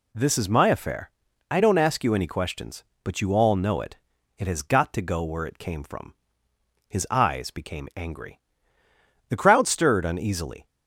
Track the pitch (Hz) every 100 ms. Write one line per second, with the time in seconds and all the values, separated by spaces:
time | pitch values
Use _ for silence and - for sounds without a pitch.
0 | _ 107 143 135 95 117 202 156 - 64
1 | - _ _ _ _ 170 214 185 156 -
2 | 123 107 85 - 87 - 57 - _ _
3 | - - 95 101 113 98 98 82 52 -
4 | _ _ _ _ 95 80 - 131 151 -
5 | 87 85 82 80 78 - - 80 71 -
6 | - _ _ _ _ _ _ _ _ 98
7 | - 131 104 65 60 - - 78 69 -
8 | 85 73 58 - _ _ _ _ _ _
9 | _ _ _ 120 190 226 - - 160 104
10 | 85 85 107 90 73 - _ _